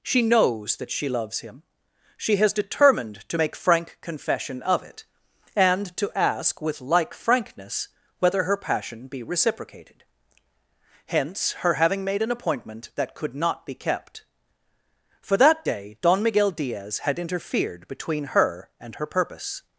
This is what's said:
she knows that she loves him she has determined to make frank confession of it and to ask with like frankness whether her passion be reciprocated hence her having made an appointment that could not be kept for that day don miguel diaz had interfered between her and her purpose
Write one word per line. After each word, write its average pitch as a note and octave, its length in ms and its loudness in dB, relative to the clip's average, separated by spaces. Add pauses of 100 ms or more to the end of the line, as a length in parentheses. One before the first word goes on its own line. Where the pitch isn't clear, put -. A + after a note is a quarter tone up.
she - 180 0
knows E3 560 2
that B2 140 -8
she - 180 -4
loves A#2 300 -4
him A2+ 240 -14 (540)
she - 180 2
has G3+ 180 2
determined D#3 800 2
to E3 80 -2
make D#3 200 0
frank - 460 2
confession C#3 640 -6
of F3+ 200 0
it - 220 -18 (500)
and F#3+ 420 2
to - 180 -2
ask D3+ 460 0
with D#3 200 -4
like D#3 320 2
frankness - 760 -2 (300)
whether F3+ 240 2
her F#3+ 140 0
passion A#2+ 500 -4
be B2+ 160 -8
reciprocated A#2 800 -4 (1040)
hence D#3+ 460 -2 (100)
her E3+ 120 4
having E3 280 2
made G3 180 -2
an A3+ 100 -2
appointment A2+ 640 -6
that C3+ 200 -4
could C3 200 -6
not D#3+ 300 -2
be C3+ 100 -8
kept - 480 -6 (1000)
for G3 160 0
that D4+ 280 6
day G#2+ 380 -4
don F#3 220 4
miguel G#3 280 4
diaz A2 480 -4
had C#3+ 200 -2
interfered E3 680 -4
between D3 480 -6
her F#2 340 2 (100)
and A#2 180 -12
her D3+ 100 -4
purpose - 560 -4 (160)